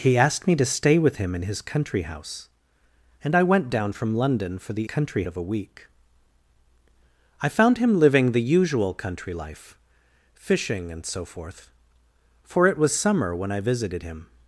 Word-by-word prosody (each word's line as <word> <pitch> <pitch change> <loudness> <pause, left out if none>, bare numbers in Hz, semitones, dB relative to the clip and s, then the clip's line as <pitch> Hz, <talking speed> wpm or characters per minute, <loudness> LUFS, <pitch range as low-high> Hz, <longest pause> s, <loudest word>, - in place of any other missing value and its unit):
He 130 -2 +4
asked 145 +9 +3
me 180 - +5
to 135 -5 +2
stay 145 +4 +4
with 150 -6 +2
him 90 -4 -4
in 90 - -6
his 100 +1 -6
country 145 -9 -3
house, 75 -7 -11 0.7
and 145 +4 -1
I 175 - +6
went 190 -6 +3
down 105 -4 -2
from 110 0 -3
London 115 -8 -1
for 105 +4 -11
the 110 +1 -5
country 135 -2 -3
of 90 - -10
a 90 0 -8
week. 105 -3 -8 1.5
I 145 - 0
found 230 +7 +4
him 230 -6 +3
living 140 -5 +6
the 120 +3 0
usual 145 - +2
country 90 0 -9
life, 75 -3 -13 0.6
fishing 85 -2 -2
and 80 0 -12
so - - -6
forth; - - -16 0.7
for 180 +1 +4
it 190 - +2
was 150 -1 +3
summer 150 - +1
when 95 +3 -5
I 100 0 -4
visited 105 -7 -3
him. 80 -1 -14
115 Hz, 180 wpm, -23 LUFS, 90-150 Hz, 1.5 s, I